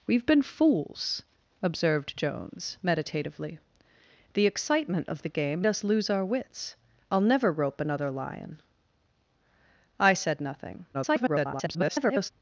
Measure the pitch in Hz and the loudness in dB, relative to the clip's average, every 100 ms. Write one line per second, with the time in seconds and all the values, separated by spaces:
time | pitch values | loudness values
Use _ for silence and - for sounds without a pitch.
0 | - 233 - 302 - - 311 220 - - | 2 0 6 4 4 4 4 4 0 -8
1 | - - _ _ _ _ 180 160 165 151 | -6 -8 _ _ _ _ -4 0 0 0
2 | 139 - 147 - 90 - - - 180 156 | -2 -4 -4 -4 -10 -12 -14 -6 -2 -2
3 | 151 160 147 151 151 160 _ _ _ _ | -2 -6 -6 -8 -10 -10 _ _ _ _
4 | _ _ _ - 202 - - 302 294 175 | _ _ _ 2 2 0 0 0 2 -2
5 | - 156 165 160 143 160 214 202 202 220 | -2 -6 -4 -2 -2 0 0 0 0 0
6 | 202 196 190 254 - - - - _ _ | 2 -2 0 -4 -4 -14 -14 -16 _ _
7 | _ 190 208 262 233 156 139 - 151 143 | _ 2 4 4 4 2 -2 0 -2 -2
8 | 143 135 135 - - 156 _ _ _ _ | -2 -4 -8 -10 -12 -16 _ _ _ _
9 | _ _ _ _ _ _ _ _ _ _ | _ _ _ _ _ _ _ _ _ _
10 | 196 185 160 147 143 135 - - 180 135 | 4 4 0 -2 -4 -8 -12 -14 -8 -6
11 | 135 214 247 151 139 135 170 165 - 294 | 0 0 2 0 0 -4 -6 -2 -2 0
12 | 262 277 - _ | 0 0 -4 _